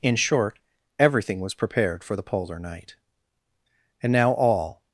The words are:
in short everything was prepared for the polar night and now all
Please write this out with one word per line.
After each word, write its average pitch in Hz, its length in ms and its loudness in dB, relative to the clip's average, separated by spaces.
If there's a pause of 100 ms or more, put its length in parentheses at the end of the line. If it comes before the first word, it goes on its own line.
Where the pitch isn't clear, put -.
in 123 140 2
short 113 440 0 (380)
everything 123 420 2
was 95 140 -6
prepared 95 500 -2
for 104 140 -6
the 98 80 -8
polar 90 360 -6
night 87 360 -14 (1040)
and 120 120 0
now 123 200 4
all 101 480 0 (120)